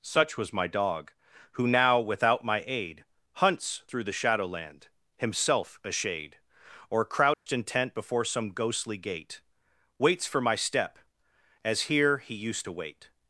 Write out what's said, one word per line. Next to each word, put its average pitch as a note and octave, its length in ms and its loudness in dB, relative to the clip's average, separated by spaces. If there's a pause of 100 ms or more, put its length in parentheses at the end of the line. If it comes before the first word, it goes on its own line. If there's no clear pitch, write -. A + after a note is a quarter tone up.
Such - 360 2
was G#2 160 -4
my F#2 140 0
dog, F2 440 -2 (420)
who B2 140 0
now, B2 320 6
without G#2+ 440 2
my G#2+ 220 -2
aid, G2 400 -8 (300)
Hunts - 520 0
through A#2+ 180 -4
the G2 80 -4
shadowland, F2+ 760 -2 (280)
himself A#2 680 -2
a G2 80 -8
shade, E2 460 -6 (520)
Or A2+ 160 0
crouched - 480 0
intent B2+ 420 -2
before A#2 300 -2
some A2 280 -4
ghostly A2+ 440 -4
gate, F2+ 440 -10 (580)
Waits F3 280 4
for C#3 140 0
my A#2 140 2
step, - 440 -2 (680)
as A2 180 0
here D3 360 2
he A#2 160 -12
used G#2+ 300 -6
to G2 80 -8
wait. E2 360 -10 (220)